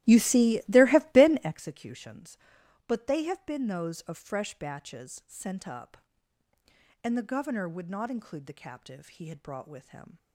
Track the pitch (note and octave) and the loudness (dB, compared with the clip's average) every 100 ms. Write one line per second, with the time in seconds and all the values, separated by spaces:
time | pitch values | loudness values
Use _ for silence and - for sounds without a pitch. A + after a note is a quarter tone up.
0 | - A3+ - B3 A#3 A3 - B3 B3+ C#4+ | 8 6 6 2 4 0 4 6 8 6
1 | - B3+ D#4+ D4+ D#3+ - - - G#2+ B2 | 6 8 8 6 -4 -8 -14 -14 -16 -16
2 | A2+ G#2+ E3 - _ _ _ _ - A#3 | -16 -18 -20 -20 _ _ _ _ -6 -6
3 | A#3+ D4+ D#4 - - D4 A#3+ F3+ E3 E3 | -2 -4 -2 -6 -6 -6 -4 -4 -6 -8
4 | - E3 - G3+ G#3 - D3 C#3+ - B2 | -12 -14 -8 -6 -6 -10 -12 -12 -14 -18
5 | C3+ - _ - F#3+ F#3 F3+ B2 - - | -18 -20 _ -12 -10 -10 -10 -14 -16 -20
6 | _ _ _ _ _ _ _ _ _ _ | _ _ _ _ _ _ _ _ _ _
7 | A#3 A#3+ - C4 C#4+ A3+ F3+ E3+ E3+ G3 | -4 -4 -4 -6 -4 -6 -6 -8 -10 -8
8 | A#3 A#3+ - D#3 C#3 C#3 C3 B2+ - C3 | -6 -8 -10 -14 -14 -18 -16 -18 -18 -20
9 | - - D#3+ D3+ - C3+ - C#3 _ - | -20 -18 -16 -16 -14 -14 -14 -20 _ -20
10 | - - _ | -20 -20 _